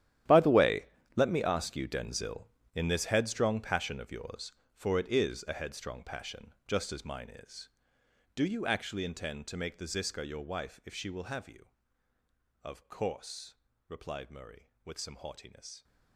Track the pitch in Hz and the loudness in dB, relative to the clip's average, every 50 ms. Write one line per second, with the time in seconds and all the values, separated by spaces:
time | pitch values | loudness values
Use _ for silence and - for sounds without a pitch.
0 | _ _ _ _ _ - 147 165 160 156 123 107 78 58 53 52 - - _ _ | _ _ _ _ _ 10 10 10 10 10 10 10 10 10 6 0 -4 -10 _ _
1 | _ _ - 117 139 - 185 147 - - 87 82 - - - 76 65 58 67 64 | _ _ 2 2 4 4 4 2 2 2 2 2 0 -4 -4 -4 -4 -2 -2 -4
2 | 58 57 60 - 60 52 - - - _ _ _ _ _ _ 82 82 85 87 85 | -4 -4 -4 -4 -4 -4 -8 -10 -14 _ _ _ _ _ _ 0 2 2 2 2
3 | - - 110 110 113 110 - - 120 107 110 110 - - 95 87 - - 71 65 | 2 4 2 2 2 2 0 2 2 2 2 0 0 0 0 0 0 -4 -6 -8
4 | 60 - 64 57 - - - - - - _ _ _ _ _ _ - 101 95 90 | -8 -8 -10 -10 -10 -10 -10 -10 -12 -14 _ _ _ _ _ _ 0 2 2 2
5 | 90 - 117 135 101 67 60 - - - - - 73 71 - - - 71 60 62 | 2 2 2 2 2 2 -2 -6 -6 -8 -6 -6 -6 -8 -8 -10 -10 -10 -10 -10
6 | - - - 60 - - - - - - - _ _ - 101 95 - - 80 69 | -10 -10 -12 -10 -10 -10 -12 -12 -16 -20 -20 _ _ -2 -2 0 0 -2 -8 -8
7 | - 73 69 64 60 - - - - - - - - _ _ _ _ _ _ _ | -6 -8 -8 -8 -10 -14 -16 -18 -20 -18 -18 -18 -18 _ _ _ _ _ _ _
8 | _ _ _ _ _ _ _ - 143 185 226 233 185 - 113 - - - - 98 | _ _ _ _ _ _ _ 0 0 0 0 -2 2 2 0 0 0 -6 -4 -2
9 | 92 87 80 - - 78 73 73 71 - - 87 87 87 - - 90 80 - 95 | -2 -4 -4 -4 -6 -6 -6 -6 -8 -8 -4 -4 -4 -4 -4 -6 -8 -4 -4 -2
10 | 92 - - - 73 71 73 76 73 73 92 90 73 65 - - _ - - - | -2 -2 -4 -6 -6 -6 -6 -8 -6 -4 -4 -4 -4 -6 -10 -16 _ -12 -10 -8
11 | - 101 90 92 90 - 135 127 95 - - - - _ _ _ _ _ _ _ | -8 -6 -6 -8 -8 -8 -8 -10 -10 -14 -20 -20 -20 _ _ _ _ _ _ _
12 | _ _ _ _ _ _ _ _ _ _ _ _ - 73 69 - _ _ - - | _ _ _ _ _ _ _ _ _ _ _ _ -12 -12 -12 -12 _ _ -6 -2
13 | 107 95 76 - - - - - - - _ _ _ _ _ _ _ _ 85 - | -2 -2 -2 -4 -12 -14 -12 -12 -14 -16 _ _ _ _ _ _ _ _ -14 -12
14 | - 80 73 69 65 - 73 69 64 53 58 - _ _ _ _ _ 80 78 - | -8 -8 -8 -8 -8 -10 -14 -16 -14 -16 -18 -20 _ _ _ _ _ -14 -10 -10
15 | - - 73 - - 73 65 - - - - - - - - - _ _ _ _ | -10 -10 -12 -12 -12 -12 -12 -12 -18 -20 -20 -18 -16 -16 -16 -18 _ _ _ _
16 | _ _ _ | _ _ _